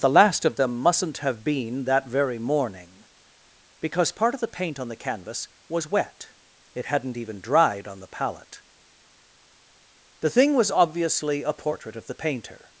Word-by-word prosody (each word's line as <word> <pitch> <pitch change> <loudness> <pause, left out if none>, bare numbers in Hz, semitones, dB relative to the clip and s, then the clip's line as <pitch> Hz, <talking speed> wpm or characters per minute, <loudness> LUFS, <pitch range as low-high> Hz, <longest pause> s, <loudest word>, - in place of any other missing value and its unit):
The 135 - +5
last 185 +5 +7
of 160 - +3
them 125 -3 0
mustn't 175 +2 +2
have 130 -6 -3
been 130 -2 -2
that 135 +1 +2
very 130 -1 0
morning, 115 -9 -3 0.8
because 165 +2 +1
part 230 +2 +1
of 275 - -7
the 230 - 0
paint 170 -9 -5
on 130 - -6
the 115 - -8
canvas 110 +2 -6 0.2
was 165 -2 -3
wet. - - -2 0.4
It - - -7
hadn't 125 -1 -2
even 110 -4 -8
dried 105 - +3
on 95 -1 -12
the 95 - -16
palette. - - -7 1.6
The 155 - +1
thing 280 +4 +6
was 230 -5 +4
obviously 155 -3 +2
a 150 - -1
portrait 150 -7 -6
of 115 - -12
the - - -8
painter. 140 -8 -6
140 Hz, 170 wpm, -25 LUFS, 120-165 Hz, 1.6 s, last